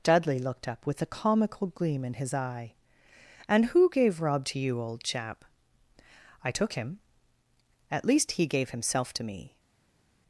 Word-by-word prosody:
Dudley 165 Hz, -5 st, +5 dB
looked 130 Hz, 0 st, -6 dB
up 115 Hz, -2 st, -8 dB
with 145 Hz, +2 st, -3 dB
a -, -, +1 dB
comical 215 Hz, 0 st, +1 dB
gleam 165 Hz, -6 st, -3 dB
in 125 Hz, -1 st, -6 dB
his 135 Hz, 0 st, -5 dB
eye. 125 Hz, -4 st, -5 dB, 0.7 s
"And 215 Hz, +2 st, +6 dB
who 355 Hz, +9 st, +7 dB
gave 235 Hz, -, +3 dB
Rob 145 Hz, -4 st, 0 dB
to 135 Hz, -, -3 dB
you, 130 Hz, -3 st, -2 dB
old 115 Hz, +1 st, -8 dB
chap?" 115 Hz, -4 st, -4 dB, 1.0 s
"I 125 Hz, -, -1 dB
took 205 Hz, -, -1 dB
him 135 Hz, -, -6 dB, 0.9 s
at -, -, -3 dB
least 280 Hz, +4 st, +4 dB
he 175 Hz, -3 st, +1 dB
gave 130 Hz, -2 st, -1 dB
himself 125 Hz, +1 st, -1 dB
to 120 Hz, -, -3 dB
me." 100 Hz, -6 st, -11 dB
135 Hz, 165 wpm, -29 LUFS, 125-185 Hz, 1.0 s, who